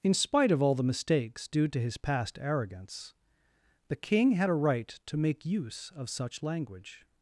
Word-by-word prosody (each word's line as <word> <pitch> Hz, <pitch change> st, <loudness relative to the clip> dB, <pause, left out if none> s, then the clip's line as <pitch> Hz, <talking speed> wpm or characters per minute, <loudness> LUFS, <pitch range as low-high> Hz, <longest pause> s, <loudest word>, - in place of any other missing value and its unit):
In 195 Hz, -1 st, +5 dB
spite 285 Hz, +3 st, +4 dB
of 145 Hz, -4 st, +4 dB
all 140 Hz, -1 st, +6 dB
the 130 Hz, -, -2 dB
mistakes 130 Hz, -1 st, 0 dB
due 155 Hz, -1 st, +2 dB
to 145 Hz, -3 st, -3 dB
his 115 Hz, -2 st, -3 dB
past 135 Hz, -6 st, -3 dB
arrogance, 105 Hz, -11 st, -5 dB, 0.7 s
the -, -, -3 dB
king 230 Hz, +5 st, +4 dB
had 195 Hz, -2 st, +2 dB
a 175 Hz, -, +3 dB
right 145 Hz, -7 st, +1 dB, 0.2 s
to 150 Hz, -, -5 dB
make 155 Hz, -1 st, 0 dB
use 175 Hz, -, -5 dB
of 130 Hz, -4 st, -9 dB
such 125 Hz, +5 st, -6 dB
language. 140 Hz, -, -7 dB
145 Hz, 185 wpm, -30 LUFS, 120-165 Hz, 0.7 s, all